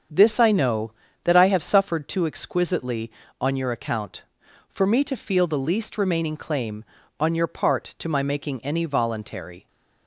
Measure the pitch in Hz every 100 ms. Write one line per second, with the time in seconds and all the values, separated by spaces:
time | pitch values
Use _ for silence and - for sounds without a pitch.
0 | _ 151 220 - 226 202 131 110 110 _
1 | _ _ - 175 190 190 - 196 - 160
2 | 143 190 160 - - 180 175 180 127 117
3 | 110 - - _ 131 135 131 117 - 117
4 | 104 - _ _ _ - _ - 196 240
5 | 285 254 - 185 175 147 135 208 - -
6 | 190 165 160 156 - 147 113 107 - -
7 | _ _ 160 165 165 - 175 131 - -
8 | 165 147 139 143 - 135 139 165 165 131
9 | 117 110 104 101 85 90 _ _ _ _